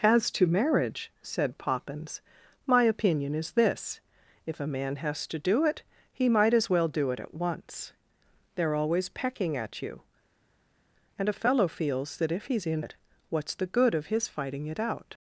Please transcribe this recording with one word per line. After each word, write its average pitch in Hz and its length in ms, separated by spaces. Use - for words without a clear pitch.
"As 233 280
to - 160
marriage," 175 640
said - 380
Poppins, 147 600
"my 247 200
opinion 156 500
is 160 160
this; - 480
if 160 120
a 143 60
man 135 300
has 147 320
to 165 100
do 202 260
it, 311 200
he 254 160
might 226 280
as 226 160
well 170 160
do 143 240
it 123 80
at - 160
once. - 580
They're 160 180
always 156 360
pecking 190 460
at 117 280
you; - 180
and 196 120
a 208 40
fellow 233 360
feels 143 500
that 156 140
if 190 140
he's 226 200
in 160 160
it, - 160
what's 156 240
the 185 140
good 240 260
of 156 140
his 220 200
fighting 139 380
it 156 140
out?" 220 360